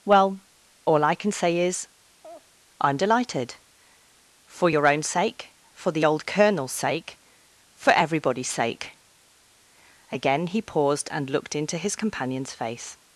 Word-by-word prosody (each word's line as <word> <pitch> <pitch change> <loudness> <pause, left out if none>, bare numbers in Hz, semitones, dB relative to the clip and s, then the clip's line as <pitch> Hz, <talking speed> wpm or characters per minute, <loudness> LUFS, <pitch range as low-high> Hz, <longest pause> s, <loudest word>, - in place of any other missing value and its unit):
Well, 195 -1 +5 0.4
all 155 -2 +4
I 155 +3 +4
can 210 +4 -2
say 175 -3 0
is, 180 +1 -1 0.9
I'm 140 -1 +2
delighted. 225 - 0 0.9
For 180 -2 0
your 150 -3 +3
own 145 +1 +5
sake, 180 +8 -2 0.2
for 185 - -3
the 160 -2 +1
old 155 0 +2
Colonel's 200 -9 +3
sake, - - -3 0.6
for - - +5
everybody's 150 -6 +1
sake!" - - -4 1.1
Again 140 +6 0
he 225 +6 -3
paused 145 -3 0
and 140 -3 -4
looked 150 +1 -3
into 150 +3 -3
his 205 +3 -2
companion's 135 -11 -5
face. 115 +1 -8
160 Hz, 130 wpm, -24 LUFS, 145-195 Hz, 1.1 s, Well